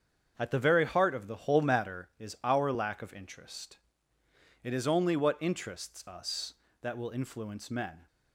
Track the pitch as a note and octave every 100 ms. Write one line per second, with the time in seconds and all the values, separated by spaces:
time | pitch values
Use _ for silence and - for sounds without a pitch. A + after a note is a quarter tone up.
0 | _ _ _ - A#2 C3+ C#3 E3+ D3+ F3
1 | F#3 C3 G#2 A2 - D3 D3 B2 F#2+ F2+
2 | F2+ _ G#2+ - B2 C#3 C#3+ A#2+ G#2+ G2+
3 | G#2+ G2 F#2 - E2+ - - - _ _
4 | _ _ _ _ _ _ B2 B2+ B2+ E3+
5 | F3+ D#3+ D3 D3 D#3+ F3+ - F2+ - -
6 | - F2+ - - - - _ _ A#2+ A#2
7 | A#2+ B2 B2+ A#2 G#2+ G#2 - A#2+ G2+ E2
8 | _ _ _